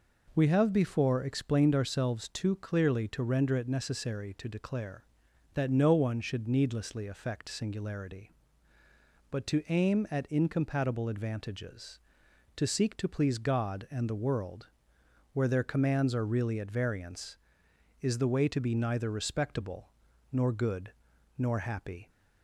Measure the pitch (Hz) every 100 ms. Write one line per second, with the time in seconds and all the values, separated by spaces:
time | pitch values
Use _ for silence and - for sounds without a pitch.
0 | _ _ - - 151 180 220 202 175 -
1 | 135 127 139 - - 143 147 143 127 -
2 | 127 117 - - 190 190 - 170 160 117
3 | 107 - 120 131 135 131 120 131 - 127
4 | 123 104 101 98 113 107 - 127 104 95
5 | _ _ _ _ _ - 135 131 147 165
6 | 127 117 - 123 110 131 135 117 - 113
7 | 101 95 123 104 - - 110 104 104 101
8 | 95 95 104 _ _ _ _ _ _ _
9 | _ _ _ 139 - 151 147 170 185 208
10 | 214 143 - 151 160 170 147 143 131 117
11 | 113 104 110 107 113 101 - 113 - -
12 | _ _ _ _ _ - 143 - 214 -
13 | 185 - 143 117 117 131 104 98 98 131
14 | 117 110 123 127 92 92 - _ _ _
15 | _ _ _ 135 131 127 123 139 135 135
16 | 135 120 107 120 117 110 101 113 123 101
17 | 87 95 - - _ _ _ _ _ _
18 | 135 120 131 131 147 143 120 117 117 120
19 | 113 107 - - 143 - 98 90 - _
20 | _ _ _ 127 127 110 117 92 95 _
21 | _ _ _ - 123 113 110 101 - 90
22 | 104 _ _ _